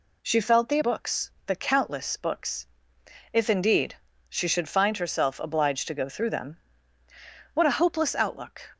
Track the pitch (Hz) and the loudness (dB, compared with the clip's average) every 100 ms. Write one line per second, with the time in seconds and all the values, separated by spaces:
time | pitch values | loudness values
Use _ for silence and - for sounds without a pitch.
0 | _ _ - 226 208 233 233 294 240 220 | _ _ 0 0 4 4 4 2 2 -2
1 | - - - _ - 185 - 269 226 139 | -4 -6 -6 _ -4 -4 2 0 0 -6
2 | - - 165 - - - - _ _ _ | -6 -6 -4 -6 -8 -10 -12 _ _ _
3 | - - - 226 220 196 190 190 127 - | -20 -20 -2 0 2 2 4 2 0 -10
4 | _ _ _ - 175 - 156 196 208 214 | _ _ _ -4 -2 -2 0 0 0 0
5 | 175 - 139 - 156 156 147 135 - 147 | -4 0 0 0 -4 0 0 0 -6 -4
6 | 139 - 220 156 135 160 _ _ _ _ | -4 -4 -4 -4 -6 -14 _ _ _ _
7 | _ - - - - - 320 226 339 - | _ -20 -20 -20 -6 2 2 4 2 2
8 | 302 240 208 - 131 - - | -2 0 -2 -4 -12 -14 -20